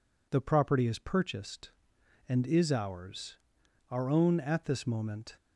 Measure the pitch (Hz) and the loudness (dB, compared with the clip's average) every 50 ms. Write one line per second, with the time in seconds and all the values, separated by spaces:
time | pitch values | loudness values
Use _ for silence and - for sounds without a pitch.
0 | _ _ _ _ _ _ - 131 - - 156 151 139 - 143 131 123 117 113 - | _ _ _ _ _ _ -2 -2 0 2 2 2 4 4 2 2 2 0 -2 -4
1 | _ - - 185 175 - - 98 101 - - - - - _ _ _ _ _ _ | _ -2 -2 -2 -2 -2 -6 -10 -10 -12 -14 -16 -18 -20 _ _ _ _ _ _
2 | _ _ _ _ _ - 127 123 123 131 156 170 175 147 143 117 104 98 92 87 | _ _ _ _ _ -2 0 0 0 4 4 4 4 4 2 0 0 -4 -6 -10
3 | 90 95 101 - - - - _ _ _ _ _ _ _ _ _ _ _ 123 127 | -12 -12 -12 -12 -14 -14 -16 _ _ _ _ _ _ _ _ _ _ _ -4 -4
4 | 127 131 147 160 170 175 175 170 131 139 160 160 _ - 139 - - 123 117 110 | 0 2 4 4 6 4 4 2 0 -2 -2 -2 _ -2 -4 -2 -2 -2 -2 -2
5 | 110 110 104 107 110 - - _ _ _ _ | -4 -4 -6 -8 -12 -16 -20 _ _ _ _